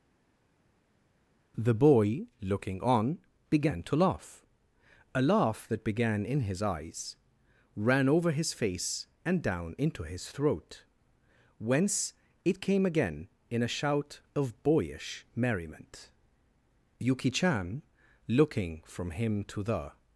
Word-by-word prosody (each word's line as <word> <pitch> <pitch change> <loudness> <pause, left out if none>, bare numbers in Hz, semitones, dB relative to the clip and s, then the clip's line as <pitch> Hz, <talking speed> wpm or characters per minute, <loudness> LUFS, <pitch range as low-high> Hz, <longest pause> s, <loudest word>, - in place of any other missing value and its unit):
The 120 +1 +3
boy, 115 -4 +6 0.2
looking 95 -1 -4
on, 125 - +3 0.3
began 155 - +2
to - - -1
laugh, - - +1 0.7
a 130 - +2
laugh 185 - +3
that 115 - -3
began 110 -2 0
in 145 +4 0
his 100 -4 -4
eyes, 80 -6 -5 0.6
ran 130 +6 +4
over 170 +3 +4
his 165 +1 -1
face 90 -2 -2 0.2
and 175 0 +1
down 85 -6 -3
into 145 - -1
his 90 +2 -9
throat, 145 +1 -2 0.7
whence 140 - +2 0.3
it 185 +2 +1
came 195 0 +3
again 100 - 0 0.2
in 120 0 -1
a 120 - +2
shout 145 +3 -1
of 135 -6 -3
boyish 150 +1 0
merriment. 100 -11 -4 0.9
Yuki 130 +2 +1
Chan, 125 - 0 0.5
looking 110 - +2
from 90 -1 -8
him 110 -2 -2
to 105 - -8
the - - -3
120 Hz, 120 wpm, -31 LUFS, 100-150 Hz, 0.9 s, boy